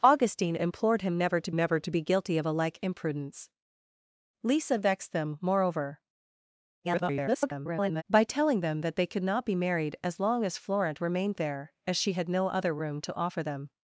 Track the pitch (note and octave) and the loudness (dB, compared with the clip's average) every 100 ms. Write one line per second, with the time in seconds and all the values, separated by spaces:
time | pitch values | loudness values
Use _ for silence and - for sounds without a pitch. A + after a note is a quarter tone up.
0 | B3+ C#4+ A3+ - E3+ E3 F3 - A3 A3+ | 8 6 4 0 -2 0 -2 2 2 2
1 | F#3+ F3 F3 F3 F3 E3 E3 E3 E3+ E3 | 0 0 2 0 0 0 2 0 0 -2
2 | D#3 F#3 - D#3+ D#3 D#3 E3 - F#3+ F3+ | 2 0 2 0 0 0 -2 -2 -6 -4
3 | D#3+ D3 C#3 - - _ _ _ _ _ | -4 -4 -8 -12 -20 _ _ _ _ _
4 | _ _ _ _ A3+ D4+ - A#3+ G3 F#3+ | _ _ _ _ 0 0 2 2 2 0
5 | - E3+ D3+ D3+ F3+ G3 F#3 E3 C#3 C#3+ | -2 -2 -2 -2 0 2 2 0 -4 -8
6 | _ _ _ _ _ _ _ _ F3 F3 | _ _ _ _ _ _ _ _ -2 0
7 | F3 C#3+ C#3 B3+ C4+ C#3+ D3+ E3 - D#3+ | 0 0 0 0 -2 -4 -4 -2 0 -2
8 | - G#3+ A3+ - D4+ A3+ E3 D#3 D#3+ D#3 | 2 2 2 0 2 2 0 -2 -2 -2
9 | F3+ G3+ F#3 G#3+ A#3+ F3+ F3 F3 D3+ - | -2 -2 -2 -2 0 0 0 0 -2 -4
10 | F3+ F3 G3+ A#3+ A3 - - G3+ E3+ D3 | -6 -2 0 0 -2 -4 -2 0 0 -2
11 | E3+ F3+ G3 G3 D#3 C#3 D3 _ - F3+ | -2 0 -2 -2 -4 -4 -10 _ -4 -2
12 | - F3+ E3+ F3+ F#3+ F#3 F#3 D3+ D#3 D3 | 0 -2 -2 0 0 0 -2 -2 -4 -4
13 | - - E3+ F3 D3+ C#3 C#3+ _ _ | -6 -4 -4 -2 -4 -6 -10 _ _